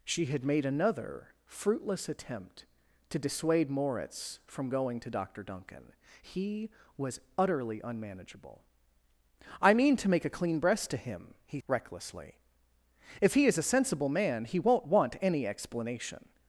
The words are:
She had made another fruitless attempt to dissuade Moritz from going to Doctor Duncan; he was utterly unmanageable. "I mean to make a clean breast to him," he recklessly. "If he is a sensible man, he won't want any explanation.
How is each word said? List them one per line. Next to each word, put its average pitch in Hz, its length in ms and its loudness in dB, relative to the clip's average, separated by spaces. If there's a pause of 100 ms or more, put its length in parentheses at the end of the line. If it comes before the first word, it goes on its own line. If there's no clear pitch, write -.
She - 220 -2
had 131 180 -2
made 143 220 2
another 139 680 -2 (120)
fruitless - 640 -2
attempt 110 560 -10 (440)
to 160 100 -4
dissuade 156 500 2
Moritz 139 760 -4
from 135 240 -6
going 127 320 -2
to - 100 -10
Doctor 104 320 -6
Duncan; 90 500 -14 (300)
he 208 480 -6 (260)
was 135 240 -6 (160)
utterly 135 460 0
unmanageable. 104 800 -10 (960)
"I 208 140 8
mean 269 220 6
to 202 120 2
make 175 160 4
a 147 100 -2
clean 170 240 0
breast 185 300 2
to 139 80 -2
him," 98 380 -8 (100)
he 143 220 -8
recklessly. 87 720 -4 (840)
"If 202 140 6
he 285 120 6
is 202 120 4
a 156 120 -2
sensible 170 380 2
man, 139 380 0
he 180 120 -2
won't 214 300 4
want 160 340 2
any 165 240 2
explanation. - 840 -8 (200)